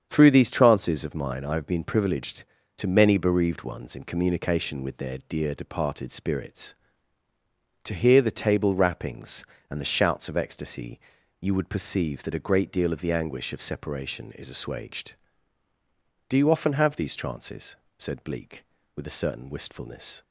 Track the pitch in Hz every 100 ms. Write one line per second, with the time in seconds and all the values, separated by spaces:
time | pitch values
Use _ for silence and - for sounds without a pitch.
0 | _ - 147 135 120 - 123 107 - 78
1 | 76 80 69 64 69 80 71 85 82 113
2 | 101 76 - - - _ _ - 95 95
3 | 104 98 90 90 85 78 60 58 60 69
4 | 69 87 90 87 - 85 - 69 67 -
5 | 67 65 _ 80 76 71 - - 73 71
6 | 64 - - 71 50 - - - _ _
7 | _ _ _ _ _ _ _ _ - 90
8 | 120 131 117 - 110 104 101 92 90 85
9 | 71 57 - - - _ _ 76 69 -
10 | 92 - - 78 80 - 76 - 60 58
11 | _ _ _ _ 95 95 90 101 - 98
12 | 80 69 - 78 - 95 98 92 87 78
13 | 85 85 80 64 - - - - - 69
14 | 67 - 55 - 64 64 - 62 55 -
15 | - - _ _ _ _ _ _ _ _
16 | _ _ _ 135 143 160 - 135 151 -
17 | 73 - 69 58 - 53 - - _ _
18 | - 65 - 64 - - _ _ _ -
19 | 73 - 78 58 65 73 - - 60 57
20 | - - _